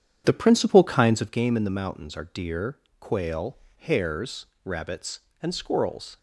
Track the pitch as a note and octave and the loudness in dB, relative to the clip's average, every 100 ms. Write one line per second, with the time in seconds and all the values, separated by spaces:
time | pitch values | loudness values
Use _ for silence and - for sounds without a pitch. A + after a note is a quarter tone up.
0 | _ _ - D3 A3+ A#3 A3+ G3+ F3 - | _ _ 0 4 4 4 8 6 6 4
1 | A2+ A2 A2 A#2+ B2 A2+ G#2 G2 F#2+ - | 4 4 -2 -2 0 0 -2 -4 -6 -8
2 | D2+ D#2+ D#2+ - E2+ E2+ A2 - _ _ | -12 -12 -12 -8 -6 -6 -6 -10 _ _
3 | - G#2+ E2 D#2+ G#2 - _ _ - C3+ | -6 -4 -2 -6 -8 -12 _ _ -2 -2
4 | F2 D#2 B2+ - - _ F#2+ E2+ D#2+ F2+ | 0 -6 -8 -12 -18 _ -8 -8 -8 -10
5 | - - _ _ E3 F3+ - E3+ G2+ - | -12 -16 _ _ -8 -6 -4 -2 -2 -4
6 | - - | -16 -18